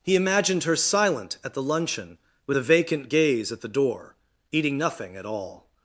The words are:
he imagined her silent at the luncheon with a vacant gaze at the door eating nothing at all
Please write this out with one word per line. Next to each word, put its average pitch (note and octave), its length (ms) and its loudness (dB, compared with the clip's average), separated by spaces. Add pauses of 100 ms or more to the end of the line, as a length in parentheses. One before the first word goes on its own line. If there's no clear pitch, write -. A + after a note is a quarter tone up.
he F#3 140 2
imagined F#3+ 480 2
her E3 120 0
silent E3+ 680 0
at B2+ 100 -10
the C#3 80 -4
luncheon C3+ 560 -4 (300)
with C#3+ 100 0
a C3+ 60 2
vacant D#3 480 2
gaze C#3 420 2
at A2+ 120 -8
the A#2 60 -10
door A#2+ 480 -2 (360)
eating D3+ 260 -2
nothing A2 380 -4
at F#2+ 100 -12
all G2 400 -10 (180)